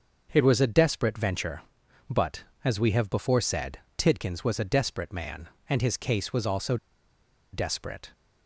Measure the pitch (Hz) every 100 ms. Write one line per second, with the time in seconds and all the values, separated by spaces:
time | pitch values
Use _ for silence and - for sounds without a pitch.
0 | _ _ _ 156 131 117 131 131 160 -
1 | 113 104 101 90 85 76 - _ _ _
2 | _ 117 82 - - _ 135 101 113 104
3 | 107 107 - 127 - 80 67 - _ -
4 | 170 113 95 85 123 110 98 139 127 -
5 | 85 90 76 76 82 _ _ 135 120 -
6 | - 107 - 127 107 98 - 123 _ _
7 | _ _ _ _ _ - 85 - - 101
8 | - _ _ _